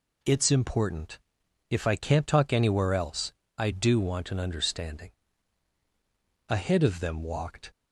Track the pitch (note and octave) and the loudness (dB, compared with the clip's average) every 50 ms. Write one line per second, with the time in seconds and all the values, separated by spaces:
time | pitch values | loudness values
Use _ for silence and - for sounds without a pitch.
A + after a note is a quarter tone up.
0 | _ _ _ _ _ - C#3 C#3 - - C#3+ C3 A#2+ - - B2+ A2 F#2+ E2 D#2+ | _ _ _ _ _ 0 2 2 4 4 4 4 2 0 0 0 0 0 -2 -6
1 | D#2 - - - _ _ _ _ _ _ _ _ _ _ A#2 A2 - A2+ G#2+ - | -8 -10 -14 -20 _ _ _ _ _ _ _ _ _ _ -4 0 0 0 0 0
2 | - - C#3+ D3+ D3+ - - D3+ C#3+ - B2+ A#2 A#2 A2 G2 G2 F#2+ F#2 F#2+ F#2 | 2 2 2 2 4 2 2 2 2 2 2 2 4 4 4 2 2 2 0 0
3 | E2+ D#2 - - - - _ _ _ _ _ - A2+ G#2+ F#2+ F#2 - A#2 A#2+ A2+ | -2 -4 -6 -8 -8 -8 _ _ _ _ _ -4 -4 -4 -2 2 2 4 4 4
4 | G2 F2+ F2+ F2+ F#2 - G2 F#2 F#2 F2+ E2 D#2 - - - - F2 E2 D#2 D2+ | 2 0 -2 -4 -4 -4 -4 -4 -4 -4 -4 -4 -4 -4 -4 -6 -8 -10 -10 -12
5 | F2 F#2+ _ _ _ _ _ _ _ _ _ _ _ _ _ _ _ _ _ _ | -16 -18 _ _ _ _ _ _ _ _ _ _ _ _ _ _ _ _ _ _
6 | _ _ _ _ _ _ _ _ _ - B2+ G#2 - - F3+ F#3+ D#3 A2+ F2+ E2+ | _ _ _ _ _ _ _ _ _ -4 -4 -4 0 0 2 4 4 2 2 -2
7 | F2+ E2+ E2 D#2+ E2 E2 E2 D#2 E2+ - - - - - _ _ _ _ | -6 -6 -4 -6 -6 -6 -6 -6 -8 -8 -12 -16 -20 -20 _ _ _ _